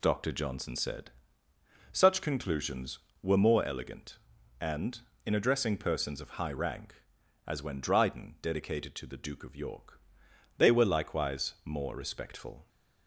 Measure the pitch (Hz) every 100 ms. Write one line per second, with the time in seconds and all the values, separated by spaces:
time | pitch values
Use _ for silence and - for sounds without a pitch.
0 | 87 71 - 67 71 65 - 62 58 55
1 | - - _ _ _ _ _ - - -
2 | 190 185 - 139 98 78 71 65 65 -
3 | _ _ 92 98 107 113 76 65 64 50
4 | - - - - - - 82 76 95 -
5 | - _ - 104 110 135 113 101 90 78
6 | - 69 69 - 82 69 85 53 - -
7 | _ _ _ _ - 76 73 69 69 104
8 | 110 62 50 - 82 78 - 78 71 -
9 | 65 65 73 69 62 69 69 50 - -
10 | _ - - - _ - 120 120 110 80
11 | 78 80 71 67 - - - 76 67 58
12 | - - 62 - 60 53 - _ _ _